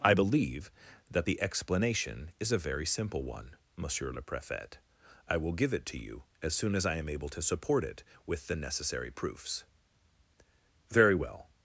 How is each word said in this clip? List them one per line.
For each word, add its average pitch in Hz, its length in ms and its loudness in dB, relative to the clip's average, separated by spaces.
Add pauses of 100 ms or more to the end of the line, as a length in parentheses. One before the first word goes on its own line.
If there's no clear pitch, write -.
"I 104 120 8
believe 98 600 4 (400)
that - 160 0
the - 160 0
explanation 90 960 -2
is 110 120 -2
a 117 60 4
very 73 280 -2
simple 101 380 -2
one, 55 340 -10 (180)
Monsieur - 380 -4
le - 80 -8
Préfet. - 560 -8 (500)
I 87 100 2
will 80 160 0
give 127 200 2
it 82 140 -2
to 71 100 -8
you 55 260 -12 (180)
as 78 140 0
soon 104 200 2
as 92 100 2
I 80 120 0
am 78 120 -4
able 73 200 -4
to 82 140 -6
support 90 420 0
it 52 200 -10 (220)
with - 220 -4
the 87 80 -2
necessary 67 540 -4
proofs." - 560 -6 (1200)
"Very 110 260 8
well. 69 340 -4 (160)